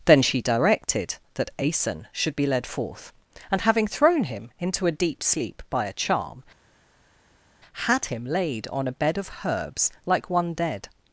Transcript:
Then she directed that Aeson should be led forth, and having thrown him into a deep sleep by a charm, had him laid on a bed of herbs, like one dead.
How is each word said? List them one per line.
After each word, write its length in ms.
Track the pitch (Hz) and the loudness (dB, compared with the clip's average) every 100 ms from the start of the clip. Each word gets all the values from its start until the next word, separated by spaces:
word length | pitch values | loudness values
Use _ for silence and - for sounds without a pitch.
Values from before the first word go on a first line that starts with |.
Then 180 | - 143 | 8 8
she 180 | 131 131 | 8 0
directed 760 | 113 117 165 226 - 110 87 - _ | 2 2 4 2 0 -2 -4 -10 _
that 160 | - - - | -6 -6 -2
Aeson 460 | 143 - 120 80 101 | -2 -2 -4 -6 -10
should 240 | - 160 | -4 -4
be 120 | 147 143 | 0 0
led 180 | 127 | 0
forth, 480 | - - 104 - - _ _ - - | -2 -6 -6 -8 -18 _ _ -20 -4
and 100 | 190 | 0
having 240 | 220 220 | 2 2
thrown 380 | 214 - 302 339 | 0 4 4 4
him 260 | 151 110 113 _ | -2 -6 -12 _
into 300 | 175 - 180 | -4 0 -2
a 100 | 151 | 0
deep 240 | 175 - | -2 0
sleep 400 | - 165 113 - - | -2 -2 -4 -8 -4
by 160 | 131 | -2
a 80 | 104 | -2
charm, 500 | - - 156 85 107 - _ _ _ _ _ _ _ _ _ _ _ - | -4 -2 0 -2 -12 -20 _ _ _ _ _ _ _ _ _ _ _ -20
had 340 | - - 254 | -6 0 0
him 220 | - 113 123 | 0 -6 -2
laid 400 | 170 170 113 - | -2 0 -4 -4
on 200 | 135 131 | -4 -4
a 60 | |
bed 240 | 127 151 170 | 0 0 0
of 140 | 190 - | -8 -6
herbs, 480 | 190 104 76 - - - | -4 -2 -4 -4 -4 -4
like 240 | - 185 - | 0 0 2
one 240 | 175 175 | 0 0
dead. 360 | 165 170 104 - _ _ | -2 -4 -4 -10 _ _